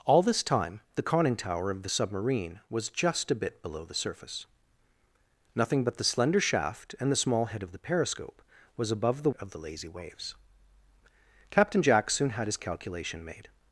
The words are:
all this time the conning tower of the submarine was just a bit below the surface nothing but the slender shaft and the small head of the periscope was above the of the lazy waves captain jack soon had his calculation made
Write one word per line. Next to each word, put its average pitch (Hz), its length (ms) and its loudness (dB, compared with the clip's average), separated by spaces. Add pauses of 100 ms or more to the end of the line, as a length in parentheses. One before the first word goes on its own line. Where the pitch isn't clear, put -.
all 151 180 8
this 226 180 2
time 101 400 0 (140)
the - 80 0
conning 160 320 4
tower 90 340 -2
of 95 140 -4
the 95 60 -8
submarine 101 720 -2 (100)
was 113 180 -2
just - 420 -2
a 139 40 4
bit 98 280 -6
below 80 220 -8
the - 100 -14
surface - 520 -8 (1080)
nothing 123 280 2
but 120 140 0
the 107 80 -6
slender 160 360 2
shaft - 600 -2
and 135 100 0
the 135 60 2
small 117 300 0
head 104 160 -8
of 90 100 -10
the 95 60 -14
periscope - 640 -4 (360)
was 113 160 -2
above 120 300 0
the 151 160 4
of 101 120 -10
the - 80 -12
lazy 80 300 -10
waves - 460 -14 (1160)
captain 202 320 4
jack 117 260 6
soon 139 220 0
had 110 160 -4
his 104 100 -4
calculation 85 680 -8
made 82 260 -14 (220)